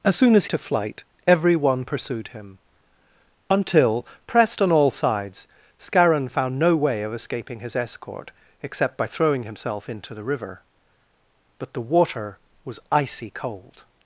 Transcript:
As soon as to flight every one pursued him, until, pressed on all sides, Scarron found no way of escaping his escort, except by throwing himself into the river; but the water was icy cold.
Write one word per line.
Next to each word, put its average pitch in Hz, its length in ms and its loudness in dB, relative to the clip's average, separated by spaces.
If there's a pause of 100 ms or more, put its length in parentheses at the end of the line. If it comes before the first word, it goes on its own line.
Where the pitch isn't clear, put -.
As 196 120 4
soon 240 200 6
as 202 120 6
to 156 100 -2
flight 107 460 -4 (220)
every 175 300 4
one 131 280 2
pursued 123 440 -6
him, 101 300 -16 (920)
until, 139 560 2 (200)
pressed 175 360 2
on 185 80 2
all 147 200 6
sides, 101 560 -4 (320)
Scarron 160 500 2
found 131 300 -2
no 165 180 4
way 131 260 0
of 107 100 -6
escaping 117 480 -8
his 117 140 -10
escort, - 560 -6 (320)
except - 340 -4
by 113 100 -2
throwing 143 360 0
himself 107 460 -8
into 110 260 -12
the 104 80 -12
river; 107 400 -8 (960)
but - 140 -12
the 127 80 -6
water 117 580 0 (260)
was 120 140 -12 (140)
icy 135 380 -2
cold. - 540 -12 (220)